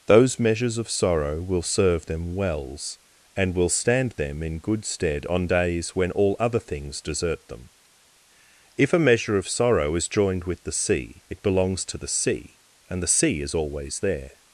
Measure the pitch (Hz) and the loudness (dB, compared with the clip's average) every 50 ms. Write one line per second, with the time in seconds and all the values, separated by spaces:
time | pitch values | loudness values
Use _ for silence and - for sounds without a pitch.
0 | _ - 101 113 131 131 - - 120 110 110 110 123 120 110 117 110 - - - | _ 8 8 8 8 6 2 2 2 2 2 2 0 -2 -2 -4 -6 -6 -2 0
1 | 107 92 87 78 73 73 76 82 90 90 95 87 82 - - - 98 92 85 82 | 2 2 2 2 0 -2 -4 -4 -4 -2 -2 -2 0 0 0 2 4 4 4 2
2 | - - 82 80 85 85 87 95 98 92 78 73 69 64 67 67 - - - _ | -2 -6 -6 -6 -4 -6 -4 -2 -2 -2 -2 -4 -6 -10 -12 -10 -10 -12 -12 _
3 | _ _ _ _ _ _ _ 98 95 92 87 90 90 85 - - - 117 120 131 | _ _ _ _ _ _ _ -2 0 0 2 2 2 2 2 0 2 2 2 2
4 | 131 120 - - 73 69 71 76 80 80 80 80 - 104 110 110 104 - - - | 0 -2 -2 -4 -6 -4 -4 -6 -6 -6 -6 -6 -2 -2 -2 -2 -2 -8 -6 -2
5 | 90 80 73 71 - - 87 92 90 85 92 87 87 87 87 85 82 - - 92 | -2 -2 -2 -2 -2 -2 -2 0 0 2 2 2 2 0 -2 -4 -6 -4 -2 0
6 | 90 87 - - 101 98 101 - 113 120 117 113 - - 87 71 71 71 71 - | 0 0 2 2 2 2 2 0 -2 -2 -2 -4 -4 -4 -10 -8 -8 -10 -12 -10
7 | - 82 76 - 87 85 78 - _ - 60 57 64 - _ _ _ _ _ _ | -8 -6 -6 -4 -2 -4 -4 -6 _ -18 -18 -16 -18 -20 _ _ _ _ _ _
8 | _ _ _ _ _ _ _ _ _ _ _ _ _ _ _ - 139 - - 175 | _ _ _ _ _ _ _ _ _ _ _ _ _ _ _ 0 2 4 4 4
9 | 160 131 120 110 - - 107 98 - - - - 120 123 113 87 73 73 80 87 | 6 6 6 4 4 0 0 0 0 -2 -2 0 2 4 4 2 2 0 0 -2
10 | 82 - - 107 101 95 92 92 82 90 85 - _ - - - - - 101 71 | -2 0 2 2 2 2 0 -2 -4 -6 -8 -6 _ -8 -6 -4 0 0 0 0
11 | 62 57 - - _ _ - - - 104 95 92 92 95 95 90 - - - - | 0 -8 -16 -20 _ _ -14 -4 -2 0 2 2 2 0 -2 -4 -6 -8 -10 -10
12 | - - - - - 131 104 - - - _ _ _ _ _ _ _ _ 92 92 | -8 -6 -4 -2 -2 -2 -2 -2 -6 -16 _ _ _ _ _ _ _ _ -6 -4
13 | 90 - - - - 160 104 73 71 71 - 82 78 73 71 73 71 71 - - | -2 0 0 2 2 0 0 -2 -4 -2 -2 -2 -2 -2 -6 -8 -8 -8 -8 -4
14 | - 98 87 71 65 67 - _ _ _ | -2 -2 -2 -2 -6 -14 -20 _ _ _